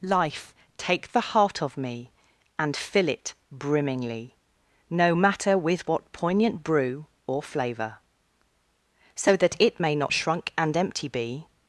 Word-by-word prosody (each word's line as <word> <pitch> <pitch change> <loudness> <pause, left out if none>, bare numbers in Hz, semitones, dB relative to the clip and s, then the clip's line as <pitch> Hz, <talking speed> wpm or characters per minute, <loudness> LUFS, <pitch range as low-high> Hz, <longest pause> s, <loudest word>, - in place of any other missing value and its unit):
Life, 180 -5 -1 0.2
take 180 -1 -1
the 245 -1 +1
heart 205 -6 +3
of 145 -3 -4
me 125 -2 -7 0.5
And 150 -2 -1
fill 195 +2 +1
it - - -4 0.2
brimmingly, 130 -4 -3 0.5
No 175 0 +4
matter 195 +2 +4
with 175 +1 -1
what 160 - -3
poignant 200 +2 +1
brew 145 -1 0 0.2
or 135 +3 -3
flavor. 115 -6 -5 1.2
So 200 - +5
that 180 -2 +2
it 225 -6 +4
may 160 -3 +1
not 140 -2 0
shrunk 160 +1 +1
and 160 0 +1
empty 175 -4 -1
be. 125 +4 -6
155 Hz, 140 wpm, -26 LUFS, 135-180 Hz, 1.2 s, So